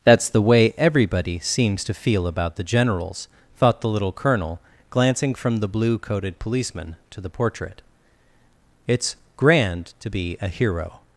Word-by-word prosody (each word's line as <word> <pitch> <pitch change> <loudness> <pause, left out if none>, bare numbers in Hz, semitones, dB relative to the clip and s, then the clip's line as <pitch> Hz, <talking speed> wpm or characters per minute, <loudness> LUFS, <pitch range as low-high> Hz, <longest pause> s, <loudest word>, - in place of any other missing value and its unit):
That's 120 0 +7
the. 110 -1 +3
way 115 +1 +6
everybody 105 - +2
seems 100 +2 0
to 110 - -4
feel 95 0 -1
about 85 -1 -4
the 105 - -6
generals," 100 -3 -1 0.3
thought 120 -2 +4
the 115 - -2
Little 105 -3 -1
Colonel, 95 - -1 0.3
glancing 130 +1 +1
from 120 -2 -2
the 105 -1 -2
blue 110 +3 0
coated 95 -4 -6
policeman 105 -7 -5 0.2
to - - -14
the - - -10
portrait." - - -5 1.1
It's - - 0 0.2
grand 120 - +3
to 115 - -9
be 90 -5 -5
a 100 - -4
hero." 90 -3 -3
105 Hz, 155 wpm, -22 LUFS, 90-120 Hz, 1.1 s, That's